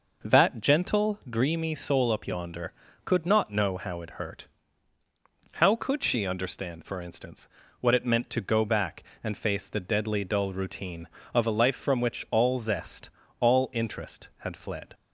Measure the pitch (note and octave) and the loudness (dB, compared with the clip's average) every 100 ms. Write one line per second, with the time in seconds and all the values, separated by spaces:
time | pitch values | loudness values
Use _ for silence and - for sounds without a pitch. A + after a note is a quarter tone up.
0 | _ _ G#2+ B2+ E3+ A#2 A#2+ D3+ F3+ G#3 | _ _ 4 6 6 0 2 2 2 0
1 | G#3+ G#3 B2+ A2+ C3+ E3 D#3+ D#3 - C#3 | 0 -2 -4 0 0 0 -2 -4 0 2
2 | A#2+ A2 - F2+ F2 E2+ E2 _ - _ | 2 0 -2 -4 -4 -6 -8 _ -20 _
3 | - F3+ D#3+ G#3 - G#2 G2+ F#2 G2 F2 | 0 0 4 2 2 0 0 0 -4 -6
4 | E2+ - E2 - - _ _ _ _ _ | -8 -8 -8 -8 -20 _ _ _ _ _
5 | _ _ _ _ _ - F3 A3+ - C#4 | _ _ _ _ _ 2 4 4 0 -2
6 | - A#2 F#2+ F#2 F#2 - F2+ E2+ - F#2 | 0 -2 -2 -2 -4 -6 -8 -8 -8 -6
7 | F2 - F2 - - _ - _ B2 B2 | -6 -10 -12 -14 -20 _ -20 _ 2 2
8 | B2 A#2 - - G2 A2 G#2+ G#2+ F2+ - | 2 0 0 -4 0 0 2 0 0 -6
9 | - - A2 G#2 G#2+ G2+ - G#2 F2+ G#2+ | -20 -8 -6 -2 -2 -2 -2 -6 0 0
10 | G#2+ G#2 F#2+ G#2 G2 F#2+ F#2+ - F#2+ E2+ | 0 -2 0 0 0 -2 -6 -6 -8 -8
11 | E2 - - B2 A2+ G#2+ B2+ - - B2+ | -12 -16 -2 0 2 2 2 2 0 2
12 | A#2+ - - A2+ B2 B2+ A2 F2+ - - | 0 -4 0 2 2 2 0 -2 -4 -12
13 | - _ _ _ A#2+ C3 C3 A#2 A2+ - | -14 _ _ _ 4 4 2 -2 -2 -4
14 | D#2+ - - _ F#2+ F2 - D#2+ - - | -10 -12 -18 _ -8 -8 -8 -8 -10 -20
15 | _ | _